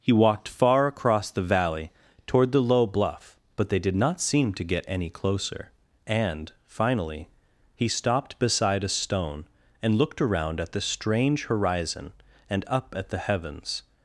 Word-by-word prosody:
He 120 - +3
walked 110 -2 +5
far 130 +3 +5
across 110 -7 +1
the 95 - -3
valley 85 -3 0 0.3
toward 130 0 +4
the 140 0 +5
low 125 -1 +4
bluff, 100 +1 -3 0.2
but - - -1
they 100 - +2
did 95 +1 -1
not 145 - +1
seem 140 -9 +2
to 90 - -6
get 85 0 -2
any 90 -3 -4
closer. 95 +2 -4 0.4
And, 100 -9 -2
finally, 95 -10 -2 0.5
he 120 - 0
stopped 125 +4 0
beside 100 -5 +2
a 100 - -2
stone 80 -7 -2 0.4
and 110 -1 +3
looked - - 0
around 80 0 0
at 85 - -5
the 100 - -3
strange 125 +9 +1
horizon 90 -7 -2 0.3
and 100 -2 -2
up 130 0 -3
at 95 0 -7
the - - -4
heavens. 95 -5 -4
100 Hz, 160 wpm, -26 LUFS, 90-120 Hz, 0.5 s, walked